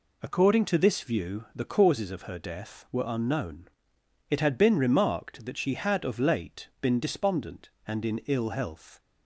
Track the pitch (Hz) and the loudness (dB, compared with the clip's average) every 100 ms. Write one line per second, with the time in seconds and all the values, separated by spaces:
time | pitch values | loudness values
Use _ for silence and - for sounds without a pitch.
0 | _ _ - - 190 226 208 165 190 - | _ _ -6 4 4 6 2 4 4 2
1 | - 113 90 104 113 - 117 - 190 135 | -2 -2 -2 -6 -10 -10 -4 4 4 4
2 | 95 92 - 90 92 85 107 - - 127 | -4 -8 -8 -10 -8 -10 -12 -18 -6 -4
3 | 123 113 117 151 90 76 87 _ _ _ | -2 -2 -2 -2 -4 -10 -18 _ _ _
4 | _ _ _ 143 151 120 214 190 127 143 | _ _ _ 0 0 4 4 6 4 4
5 | 190 85 - - 107 - - - 101 101 | 2 -2 -6 -12 -10 -6 -4 -4 -2 -2
6 | - 113 143 123 85 - - _ 127 123 | -2 -2 0 0 -4 -16 -20 _ 0 0
7 | 110 - 196 170 90 80 - _ - 110 | -2 -2 0 0 -4 -14 -20 _ -6 -4
8 | 110 110 - 135 110 113 101 78 - - | -2 -4 -2 -2 -2 -4 -6 -8 -20 -20
9 | _ _ | _ _